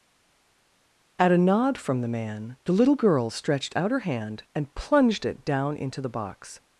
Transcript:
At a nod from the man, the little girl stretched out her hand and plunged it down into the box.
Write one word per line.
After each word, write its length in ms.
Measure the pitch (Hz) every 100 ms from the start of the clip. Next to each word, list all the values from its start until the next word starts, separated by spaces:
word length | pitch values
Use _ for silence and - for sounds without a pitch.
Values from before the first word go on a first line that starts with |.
| _ _ _ _ _ _ _ _ _ _ _ -
At 120 | 185
a 60 | 175
nod 380 | 180 202 262 269
from 240 | - 127
the 80 | 117
man, 480 | 117 110 107 110 131
the 80 | -
little 220 | 185 254
girl 360 | 285 220 147 113
stretched 440 | - - 139 -
out 140 | - 190
her 120 | 269
hand 420 | 190 120 107 107 _
and 220 | 156 147
plunged 500 | - - 294 247 202
it 220 | 113 -
down 320 | - 139 139 151
into 240 | 135 135
the 80 | 131
box. 500 | 113 101 82 - - _